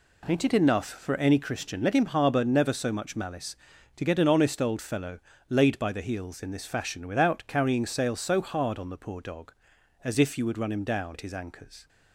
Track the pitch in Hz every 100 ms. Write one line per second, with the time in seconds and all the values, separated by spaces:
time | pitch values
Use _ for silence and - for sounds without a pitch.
0 | _ _ - 170 262 226 151 107 - -
1 | - 135 143 143 - 120 - 95 143 269
2 | 208 160 143 123 120 135 139 127 123 107
3 | - 110 92 90 - - - - _ -
4 | 143 175 151 156 147 - 123 110 - 104
5 | 90 90 _ _ _ 123 139 131 107 101
6 | 90 107 92 87 95 95 - 120 - 90
7 | 90 107 170 - - 143 135 123 117 -
8 | 123 110 - 185 185 160 127 98 90 92
9 | - 90 90 82 82 _ _ _ _ _
10 | 131 113 139 - 113 110 110 107 101 107
11 | 87 82 98 95 87 - - - - _
12 | _